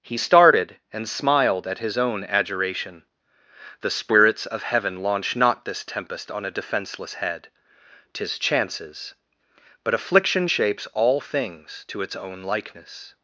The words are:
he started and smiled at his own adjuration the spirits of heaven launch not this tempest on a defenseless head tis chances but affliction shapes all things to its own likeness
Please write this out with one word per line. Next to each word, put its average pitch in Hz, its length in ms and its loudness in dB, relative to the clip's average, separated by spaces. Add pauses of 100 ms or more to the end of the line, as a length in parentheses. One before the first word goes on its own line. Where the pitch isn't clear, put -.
he 120 160 -8
started 143 600 6 (160)
and 110 160 -8
smiled 127 580 2
at 95 120 -6
his 110 180 -2
own 113 260 -2
adjuration 95 800 -4 (760)
the 107 80 -2
spirits 107 560 4
of 110 180 -8
heaven 98 380 -2
launch 101 340 -2
not 123 300 2
this 98 180 -8
tempest - 480 -10
on 101 140 -6
a 95 60 -6
defenseless 98 640 -8
head 85 340 -6 (640)
tis - 240 -6
chances 92 760 -4 (720)
but 110 100 0
affliction 180 540 2
shapes 107 480 0
all 123 280 4
things 90 680 -6
to 101 120 -8
its 95 160 -6
own 92 260 -10
likeness 98 680 -8 (100)